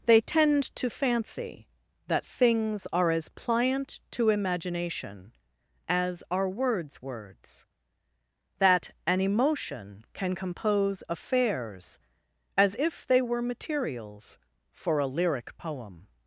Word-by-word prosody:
They 225 -1 +9
tend 295 +1 +3
to 250 - 0
fancy 245 - -3 0.4
that - - +1
things 220 -4 +2
are 175 -1 +3
as 165 -1 0
pliant 255 +3 -1
to 230 -2 +3
imagination 175 - -2 0.6
as 180 -1 0
are 190 +1 +1
words 190 - -2
words, 115 -7 -11 0.9
that 185 -2 +5
an 185 - +3
emotion 190 - 0
can 185 -1 -2
compose 195 +2 -1
affairs 170 - -1 0.6
as 200 +1 +5
if 305 +5 -2
they 255 0 +6
were 240 -1 -1
materials 150 - -4 0.3
for 155 -4 -1
a 140 - +1
lyric 140 -2 -2
poem. 110 - -9
190 Hz, 110 wpm, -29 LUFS, 150-240 Hz, 0.9 s, They